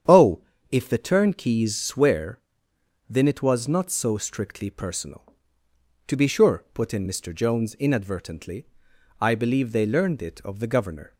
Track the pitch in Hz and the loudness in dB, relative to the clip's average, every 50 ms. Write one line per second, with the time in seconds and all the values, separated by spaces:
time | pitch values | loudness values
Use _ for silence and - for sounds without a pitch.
0 | _ - 175 190 147 101 82 - _ _ _ _ _ _ - 127 - - 120 113 | _ 10 10 10 10 6 4 -4 _ _ _ _ _ _ -2 -2 0 0 -4 -4
1 | - - 185 196 208 208 - - - 127 117 113 113 107 104 - - - - 127 | 0 0 0 2 2 0 -2 -2 -2 -2 0 0 0 -2 -2 -6 -8 -8 0 2
2 | 143 143 98 78 78 90 113 _ _ _ _ _ _ _ _ _ _ _ _ _ | 4 4 4 0 -4 -8 -12 _ _ _ _ _ _ _ _ _ _ _ _ _
3 | _ _ 110 127 135 143 139 - 139 131 127 120 117 143 156 185 180 - - - | _ _ -2 0 0 0 0 0 0 0 0 0 -2 -2 -2 -2 -2 -4 -6 -4
4 | - 117 107 104 - - - - 104 - - - 104 98 _ - 110 90 85 - | -2 -2 -2 -2 -6 -8 -8 -8 -8 -8 -8 -10 -10 -10 _ -8 -10 -8 -8 -8
5 | - 71 71 - _ - _ _ _ _ _ _ _ _ _ _ _ _ _ _ | -10 -10 -16 -18 _ -20 _ _ _ _ _ _ _ _ _ _ _ _ _ _
6 | _ - 139 131 143 131 - - 220 170 98 - - _ _ - 117 - - 104 | _ -6 0 0 0 0 4 4 4 4 4 0 -8 _ _ -6 -4 -4 -4 -4
7 | 95 95 92 - - 90 85 - 117 117 117 117 113 107 - _ 139 143 139 110 | -4 -4 -6 -8 -10 -10 -4 -2 0 0 0 0 -2 -4 -4 _ 0 0 0 0
8 | 95 98 98 87 - - 82 80 - 90 85 113 - - _ - _ - _ _ | -2 -6 -8 -8 -8 -10 -12 -12 -12 -12 -12 -12 -14 -18 _ -20 _ -20 _ _
9 | _ _ _ _ 104 113 117 110 120 120 127 135 135 113 113 113 107 107 117 160 | _ _ _ _ 0 0 0 0 0 0 0 0 -2 0 0 0 0 2 0 0
10 | 196 185 160 113 - 80 - - - - 98 101 117 113 127 127 104 92 80 73 | 0 0 -2 -4 -8 -10 -12 -12 -12 -12 -8 -8 -6 0 0 -2 -2 -2 -12 -12
11 | - - _ | -16 -20 _